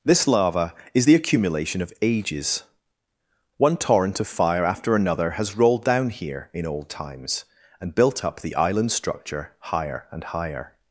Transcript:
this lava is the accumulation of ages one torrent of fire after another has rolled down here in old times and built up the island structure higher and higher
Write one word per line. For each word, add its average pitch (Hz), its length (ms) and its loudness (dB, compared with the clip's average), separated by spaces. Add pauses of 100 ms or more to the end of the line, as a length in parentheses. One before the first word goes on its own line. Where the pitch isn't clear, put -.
this - 240 4
lava 90 460 2 (220)
is 123 100 4
the 147 120 8
accumulation 92 680 0
of 87 200 -6
ages 104 640 -2 (920)
one 151 200 4
torrent 98 440 2
of 104 80 -2
fire 87 340 0
after 92 320 0
another 87 360 0
has 101 260 -6
rolled 117 260 4
down 127 260 0
here 71 440 -10
in 82 120 -6
old 73 240 -6
times 67 580 -10 (360)
and 90 140 -8
built 131 280 4
up - 180 -6
the 82 140 -8
island 101 360 0
structure - 680 -6
higher 76 520 -6
and 82 120 -10
higher 78 540 -8 (140)